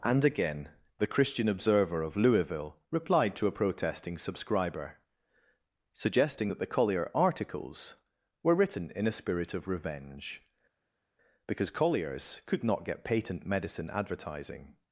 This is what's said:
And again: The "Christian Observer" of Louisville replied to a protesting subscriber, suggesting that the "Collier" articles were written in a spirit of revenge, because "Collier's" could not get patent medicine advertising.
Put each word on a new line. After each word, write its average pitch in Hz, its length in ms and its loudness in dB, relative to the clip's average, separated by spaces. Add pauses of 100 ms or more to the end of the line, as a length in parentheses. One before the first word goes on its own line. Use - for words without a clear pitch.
And 131 220 4
again: 76 440 0 (280)
The 107 80 2
"Christian 120 420 2
Observer" 98 540 2
of 80 160 -4
Louisville 87 600 2 (120)
replied 160 460 2
to - 100 0
a 98 60 4
protesting 87 680 -2
subscriber, 87 800 -2 (960)
suggesting 113 560 2
that 95 100 -4
the 95 80 -4
"Collier" 101 480 2
articles - 840 -2 (440)
were 170 140 4
written 185 360 0
in 104 140 -2
a 110 60 4
spirit 87 420 -2
of 92 140 -6
revenge, 73 760 -8 (1040)
because 101 240 -2
"Collier's" 90 760 0
could - 180 -2
not 110 220 0
get - 180 -6
patent 110 420 -2
medicine 87 440 -2
advertising. 73 880 -8 (140)